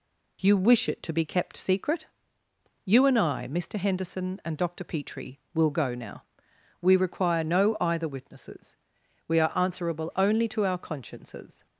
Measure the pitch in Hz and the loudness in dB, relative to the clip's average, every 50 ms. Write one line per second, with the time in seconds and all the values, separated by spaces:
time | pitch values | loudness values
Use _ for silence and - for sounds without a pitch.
0 | _ _ _ _ _ _ _ _ - 196 208 190 185 220 247 - - - - _ | _ _ _ _ _ _ _ _ 4 4 4 6 6 4 4 4 4 -2 -4 _
1 | - - 147 165 160 - - 180 - _ - - - - 185 196 - - 330 - | -6 -2 -2 -2 -2 0 0 -2 -2 _ -8 -6 0 0 0 0 2 -2 -2 -2
2 | - _ _ _ _ _ _ _ _ _ _ _ _ _ _ _ _ 190 196 247 | -4 _ _ _ _ _ _ _ _ _ _ _ _ _ _ _ _ 4 4 6
3 | 269 269 254 233 175 151 131 120 120 117 143 175 175 - - 196 170 202 185 175 | 6 6 4 4 2 2 0 -2 -4 -2 -4 -4 -4 -4 -6 -2 -2 -2 0 -2
4 | 190 - - 190 180 185 185 - _ 165 160 - 180 170 _ - - - - 151 | -4 -6 -4 -4 -4 -4 -6 -6 _ -6 -2 -2 -2 -4 _ -10 -8 -6 -6 -6
5 | 139 - - 135 - - 139 _ _ _ _ 160 160 151 139 156 143 127 123 123 | -6 -6 -10 -10 -10 -10 -14 _ _ _ _ 2 2 2 2 0 -2 -2 -2 -6
6 | 120 98 90 - _ _ _ _ _ _ _ _ _ _ _ _ - 185 185 180 | -8 -10 -12 -14 _ _ _ _ _ _ _ _ _ _ _ _ 4 4 4 4
7 | 185 180 - - 190 175 170 165 160 156 170 185 202 214 220 - 180 165 170 160 | 4 -2 0 0 0 2 2 0 0 2 2 2 2 2 2 0 0 -2 0 -2
8 | 165 151 139 131 _ _ 143 131 - - - - - - - _ _ _ _ _ | -2 -4 -6 -8 _ _ -18 -14 -12 -12 -14 -14 -16 -20 -20 _ _ _ _ _
9 | _ _ _ _ _ - 165 160 156 156 - 180 180 185 180 - 175 170 160 151 | _ _ _ _ _ 0 2 2 2 2 2 0 0 0 -2 -4 -4 -4 -4 -4
10 | 160 165 - - 190 202 220 226 233 220 - 220 208 190 185 175 - - 156 139 | -6 -4 0 0 2 2 2 2 0 0 0 -2 0 0 -2 -4 -4 -6 -8 -6
11 | 123 - - 113 131 - - 131 - - - - _ _ _ | -6 -12 -14 -12 -12 -12 -12 -12 -12 -14 -20 -20 _ _ _